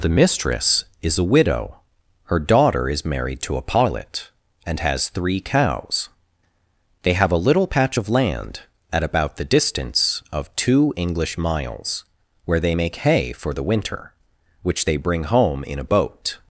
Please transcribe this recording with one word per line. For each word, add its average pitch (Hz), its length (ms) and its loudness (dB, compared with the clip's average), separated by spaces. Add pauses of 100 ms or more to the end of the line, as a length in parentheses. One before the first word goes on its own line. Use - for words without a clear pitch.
The 82 80 0
mistress 82 760 2 (180)
is 82 160 0
a 92 40 2
widow, 87 580 2 (420)
her 87 160 0
daughter 78 500 4
is 73 160 -4
married 65 380 -4
to 73 120 -4
a 64 60 -4
pilot, - 680 -2 (340)
and 80 140 -4
has 69 300 -2
three 92 300 -2
cows. - 720 -2 (960)
They 90 100 2
have 92 180 4
a 87 60 2
little 151 300 2
patch 131 320 0
of 101 100 -2
land 87 540 -2 (320)
at 80 100 2
about 78 320 0
the 78 80 -6
distance - 880 0
of 73 240 -6
two 139 400 2
English 85 420 -2
miles, 73 680 -4 (400)
where 85 160 2
they 85 140 2
make 85 240 0
hay 143 360 0
for 71 220 -6
the 69 80 -4
winter, 98 500 -4 (480)
which - 240 -2
they 76 140 0
bring 82 260 -2
home 80 400 2
in 69 160 -6
a 65 40 -8
boat. - 560 -2 (160)